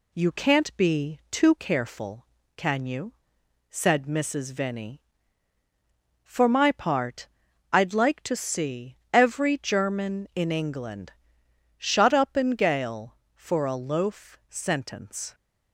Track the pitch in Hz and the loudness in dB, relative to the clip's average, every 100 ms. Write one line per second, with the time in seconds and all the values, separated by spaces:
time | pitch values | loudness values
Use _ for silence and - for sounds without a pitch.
0 | _ - 170 - - 294 302 - 180 156 | _ -2 -2 0 2 2 2 0 0 0
1 | 143 156 _ - 320 320 - 147 117 - | -4 -10 _ 4 4 4 0 -2 -2 -8
2 | 104 113 _ _ _ - 165 135 127 127 | -10 -10 _ _ _ -6 -4 -2 -4 -6
3 | 208 _ _ _ _ _ _ - 185 151 | -8 _ _ _ _ _ _ 0 2 2
4 | 135 156 147 151 135 131 131 117 107 139 | 0 -4 -4 -6 -8 -6 -6 -6 -12 -14
5 | _ _ _ _ _ _ _ _ _ _ | _ _ _ _ _ _ _ _ _ _
6 | _ _ _ - 240 254 285 - 175 135 | _ _ _ 2 4 6 2 2 0 0
7 | 123 - - _ _ _ _ 180 190 214 | -2 -10 -20 _ _ _ _ 2 2 2
8 | 247 302 - 165 - - 147 123 123 - | 0 0 -6 -6 -6 -4 -4 -6 -14 -20
9 | _ 240 247 254 285 285 - 202 196 196 | _ 4 4 2 -2 -2 -2 0 0 -2
10 | 196 196 196 - 165 160 156 139 120 104 | -4 -6 -8 -4 -2 -2 -4 -6 -8 -10
11 | 90 _ _ _ _ _ _ _ - - | -14 _ _ _ _ _ _ _ -2 4
12 | 220 277 269 269 254 247 185 139 123 113 | 6 6 2 0 0 2 2 2 -2 -6
13 | 113 _ _ _ - 165 139 131 127 156 | -12 _ _ _ -4 -2 0 -4 -2 -2
14 | 202 - - - _ - - 147 - - | -2 -4 -20 -20 _ -8 -4 -4 -4 -14
15 | 101 - - _ _ _ _ | -14 -12 -14 _ _ _ _